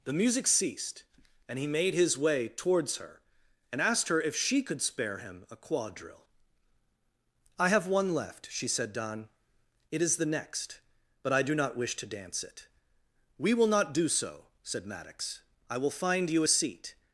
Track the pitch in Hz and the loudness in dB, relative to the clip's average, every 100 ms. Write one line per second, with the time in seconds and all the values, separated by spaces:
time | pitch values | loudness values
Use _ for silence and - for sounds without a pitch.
0 | - 151 240 240 - - 175 - - - | -2 2 2 2 2 2 0 -4 -12 -12
1 | - _ _ _ - 123 147 151 185 170 | -20 _ _ _ -10 -6 -2 0 2 4
2 | 170 131 156 143 113 - 180 180 143 - | 2 4 2 2 -2 -2 2 2 2 -6
3 | 82 - _ _ _ _ _ 127 190 233 | -10 -16 _ _ _ _ _ -2 0 0
4 | - 160 156 147 - 277 269 147 - - | 2 2 2 -2 0 0 0 -4 -2 -2
5 | 110 101 104 90 98 110 - 151 107 85 | -4 -4 -10 -14 -16 -18 -4 -4 -4 -10
6 | - - _ _ _ _ _ _ _ _ | -16 -18 _ _ _ _ _ _ _ _
7 | _ _ _ _ _ - 180 208 180 190 | _ _ _ _ _ 0 4 4 4 2
8 | 196 156 95 - - - 123 - 113 110 | 2 0 -4 -12 -12 -6 -4 -2 -2 -4
9 | 110 110 110 _ _ _ _ _ _ 156 | -6 -8 -12 _ _ _ _ _ _ -2
10 | 170 - 156 156 - - - - _ _ | 0 2 0 0 -4 -10 -10 -14 _ _
11 | _ _ 131 131 135 151 139 120 117 - | _ _ 0 2 2 0 0 -2 -4 -4
12 | 104 104 90 - - - - _ _ _ | -8 -10 -8 -8 -10 -16 -20 _ _ _
13 | _ _ _ - 170 240 220 208 180 147 | _ _ _ -2 2 4 6 6 4 2
14 | 156 - 90 73 - _ - 120 95 92 | 2 2 -2 -10 -20 _ -8 -8 -6 -10
15 | 78 - - - _ _ _ 120 139 - | -12 -10 -10 -10 _ _ _ 0 0 0
16 | 185 185 175 160 156 - 147 - - - | 2 2 4 4 4 2 0 -6 -18 -20
17 | _ | _